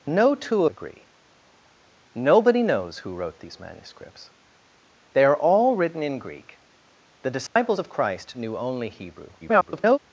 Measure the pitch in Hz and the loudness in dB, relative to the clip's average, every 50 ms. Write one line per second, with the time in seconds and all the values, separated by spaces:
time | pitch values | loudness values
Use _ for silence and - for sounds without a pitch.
0 | _ 139 156 190 226 277 285 285 - - 233 202 170 156 92 - 80 69 - - | _ -2 2 2 4 2 2 0 -4 -2 0 2 2 0 0 -4 -16 -16 -16 -20
1 | - _ _ _ _ _ _ _ _ _ _ _ _ _ _ _ _ _ _ _ | -20 _ _ _ _ _ _ _ _ _ _ _ _ _ _ _ _ _ _ _
2 | _ _ _ 113 123 139 165 220 214 240 233 240 240 202 139 101 92 85 82 - | _ _ _ -2 2 6 6 6 6 4 2 2 2 0 0 -2 -2 -6 -12 -12
3 | - 98 92 87 90 82 - _ - 85 - - 90 85 85 - - - - - | -10 -10 -6 -6 -6 -8 -8 _ -18 -20 -18 -18 -18 -18 -18 -20 -20 -20 -20 -20
4 | - - _ - - - _ _ _ _ _ _ _ _ _ _ _ _ _ _ | -20 -20 _ -20 -20 -20 _ _ _ _ _ _ _ _ _ _ _ _ _ _
5 | _ _ _ 135 135 139 147 - - 165 185 208 240 262 254 196 170 165 165 165 | _ _ _ 4 6 6 4 4 4 4 4 4 4 2 2 2 -2 -2 -2 -4
6 | 151 147 139 123 95 90 73 71 - - - _ _ _ _ _ _ _ _ _ | -4 -4 -4 -6 -8 -12 -16 -16 -20 -20 -20 _ _ _ _ _ _ _ _ _
7 | _ _ _ _ - 131 123 135 - - _ 226 247 233 208 185 170 - - - | _ _ _ _ -8 -6 -6 -6 -8 -2 _ -2 -2 0 -4 -4 -4 -8 -4 -4
8 | 131 104 92 90 - - - 127 117 113 110 87 117 127 127 123 120 104 - - | -2 -2 -4 -6 -12 -16 -12 -10 -8 -8 -6 -6 -6 -6 -6 -6 -8 -10 -10 -14
9 | 98 87 80 - - - - _ 165 160 226 196 - - - 156 - 220 262 285 | -16 -16 -16 -18 -20 -20 -20 _ -4 2 2 2 2 0 -6 -2 2 2 2 2
10 | _ _ | _ _